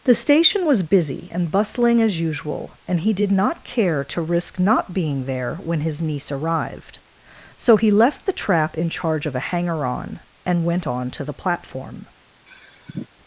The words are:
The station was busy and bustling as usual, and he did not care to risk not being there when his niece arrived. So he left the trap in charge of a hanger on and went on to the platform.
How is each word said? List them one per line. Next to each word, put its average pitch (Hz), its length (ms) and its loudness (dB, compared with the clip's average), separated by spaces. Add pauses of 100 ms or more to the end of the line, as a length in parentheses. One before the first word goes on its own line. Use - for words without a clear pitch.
The 247 120 6
station 339 520 4
was 247 160 4
busy 160 480 0
and 170 220 -2
bustling 233 480 2
as 196 220 2
usual, 151 560 -4 (100)
and 175 140 0
he 208 100 2
did 196 180 0
not 202 360 0
care 175 400 0
to - 160 -4
risk 170 360 -2
not 196 360 2
being 147 320 -2
there 131 360 -4
when 160 200 -2
his 151 180 -4
niece 156 320 -4
arrived. 147 680 -4 (580)
So 226 180 4
he 214 160 4
left 220 340 2
the 381 60 0
trap 165 460 0
in 165 100 0
charge 156 380 -2
of 143 100 -4
a - 120 -4
hanger 175 360 -2
on 127 360 -4 (260)
and 175 180 2
went 170 240 0
on 127 240 -4
to - 140 -8
the 143 80 -6
platform. - 760 -8 (1200)